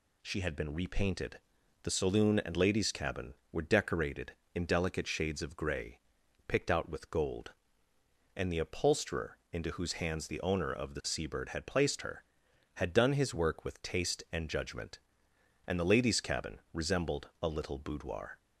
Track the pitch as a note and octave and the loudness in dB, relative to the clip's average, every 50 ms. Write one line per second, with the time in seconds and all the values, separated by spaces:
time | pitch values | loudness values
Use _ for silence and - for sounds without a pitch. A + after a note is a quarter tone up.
0 | _ _ _ _ _ - - G#2 F2 F2 D2+ - E2 D2 D2 E2+ F#2 - - - | _ _ _ _ _ -6 -4 -2 -2 -2 -2 -2 -4 -4 -2 -4 -4 0 2 2
1 | G2+ G2 F2 - C2+ A#1 - - _ _ _ _ _ _ _ _ - - - - | 2 2 0 -2 -4 -6 -8 -14 _ _ _ _ _ _ _ _ -6 -4 -2 2
2 | G2 F#2+ F#2 G#2+ G#2+ G#2+ G#2+ G#2 - - E2+ E2+ F#2 G2+ G2+ A2+ F#2+ - - - | 2 4 6 6 6 6 6 4 2 0 2 4 4 4 4 2 0 0 -2 -2
3 | D2+ C2+ B1 B1 B1 - - _ _ _ - - D#2+ - A2 G#2 - - G2 E2 | -4 -4 -4 -4 -10 -10 -14 _ _ _ -4 -4 2 4 4 4 4 2 0 0
4 | D#2 C#2+ C2+ C2+ B1+ - - _ _ _ _ - F2 D#2+ F#2 F2 F2+ F#2 - F#2+ | 0 -2 -2 -6 -10 -10 -14 _ _ _ _ -4 0 2 2 2 2 2 0 -2
5 | D#2+ - - - E2 D#2 D2+ - E2+ D2 D2+ - D#2+ D2+ C#2+ B1+ A1+ A#1 - _ | -4 -4 -2 -2 -2 -2 -2 -4 -6 -8 -6 -4 -2 -2 -2 -2 -6 -10 -14 _
6 | _ _ _ _ _ _ _ _ _ - - A2 - - F2+ E2 - - D2+ - | _ _ _ _ _ _ _ _ _ 0 0 0 2 2 2 2 2 -2 -8 -10
7 | - _ - E2 D2+ C2+ A#1+ A#1 - - - _ _ _ _ _ _ _ _ _ | -8 _ -2 0 0 0 -4 -8 -10 -14 -18 _ _ _ _ _ _ _ _ _
8 | _ _ _ _ _ _ _ - F#2 F#2 E2+ D#2+ D#2+ - - - - C#3+ D3+ - | _ _ _ _ _ _ _ -2 0 0 2 0 0 -2 -2 2 4 4 4 4
9 | - - - B1+ G#1 - - _ _ _ - E2+ D#2+ E2 D2+ - F2 E2 - - | 0 -4 -4 -4 -4 -6 -10 _ _ _ -6 -4 -2 -2 -2 -2 -4 -4 -2 -2
10 | F2 E2 D#2+ D#2+ D#2 - D#2 - - F2+ G2 G2 D#2+ C2+ C2 - C#2+ C#2 C#2 C#2+ | -2 -2 -2 -4 -4 -6 -6 -2 0 0 2 2 0 -2 -2 -4 -6 -6 -8 -8
11 | - - - - D#2 - - C2 C2 - - D2+ - - - C3+ C#3+ C#3 - - | -4 -4 -4 -4 -4 -4 -4 -6 -6 -4 -6 -8 -8 -2 2 2 2 2 0 -4
12 | - - - - _ _ _ _ _ _ _ _ _ _ _ - F#2+ F2 E2 A2+ | -6 -10 -10 -10 _ _ _ _ _ _ _ _ _ _ _ -2 -2 4 6 6
13 | A#2 C3 C#3+ C#3+ C#3 - - E2 E2 D#2+ D#2 - - - - - - - - F#2 | 6 6 4 4 2 0 2 2 2 2 2 0 -8 -10 -10 -8 -10 -2 0 0
14 | F2 - - - - _ - D#2+ E2 D#2 - C#2+ C2+ - - A#1+ A1 G#1 - - | 0 0 -2 -6 -6 _ -4 -4 -2 -2 -2 -4 -4 -4 -8 -10 -10 -10 -12 -20
15 | _ _ _ _ _ _ _ _ _ _ _ _ _ - F2+ F2 E2+ F2+ G#2 B2 | _ _ _ _ _ _ _ _ _ _ _ _ _ -4 -2 0 6 6 6 6
16 | B2 A#2+ F#2+ - - - C#2+ A#1+ - G#1+ - - _ _ - E2 D#2+ D#2 F#2+ F2+ | 6 4 2 2 0 -2 -2 -2 -2 -6 -12 -12 _ _ -4 -4 0 2 2 2
17 | E2+ D2 D2 C#2+ - - _ _ - E2 D2+ D#2 D2 - D2 C#2 C#2+ D2 D2+ C#2+ | 2 0 -2 -4 -6 -12 _ _ -2 -2 0 -2 -4 -4 -6 -6 -4 -6 -6 -6
18 | - A#1+ G#1 G1+ G1+ - - _ _ _ _ _ | -4 -6 -6 -6 -8 -10 -14 _ _ _ _ _